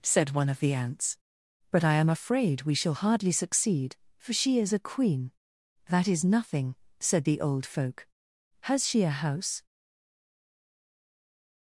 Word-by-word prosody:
said 160 -7 +4
one 145 0 +1
of 135 -1 -3
the 145 -1 +1
ants. 125 +1 -2 0.5
"But 180 -2 +3
I 155 -1 +5
am 155 +1 +4
afraid 165 - 0
we 150 0 0
shall 155 +4 +1
hardly 200 +4 +1
succeed, 170 - +1 0.2
for 235 - -8
she 255 +2 +3
is 215 -2 0
a 210 - +2
queen!" 165 - -2 0.6
"That 180 +2 +2
is 180 -5 +1
nothing!" 160 - 0 0.2
said 175 -7 +2
the 150 +1 0
old 135 -3 -2
folk. 135 -6 -6 0.6
"Has 270 0 +1
she 225 - +3
a 175 - +1
house?" 155 +5 -3
160 Hz, 150 wpm, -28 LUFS, 140-205 Hz, 0.6 s, I